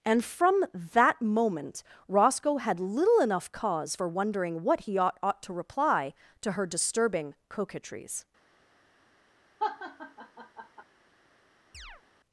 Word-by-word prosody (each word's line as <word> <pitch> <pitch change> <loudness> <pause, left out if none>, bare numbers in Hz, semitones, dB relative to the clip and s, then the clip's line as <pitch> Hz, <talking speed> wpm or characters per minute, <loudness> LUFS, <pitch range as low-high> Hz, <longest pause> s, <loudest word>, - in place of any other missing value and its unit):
And 225 +2 +3
from 365 - +3
that 185 +9 +4
moment 215 -9 -1 0.2
Roscoe 260 +9 +4
had 185 -9 -2
little 310 - +4
enough 190 -10 0
cause 155 -9 -3
for 180 +4 -3
wondering 180 -2 -3
what 325 +6 +2
he 205 -3 -4
ought 185 0 +1
ought 200 +1 -1
to 190 - -11
reply 175 - 0 0.3
to 210 - -3
her 195 0 -3
disturbing 175 -2 0 0.2
coquetries. 200 -3 -8
200 Hz, 100 wpm, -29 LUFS, 175-235 Hz, 0.3 s, that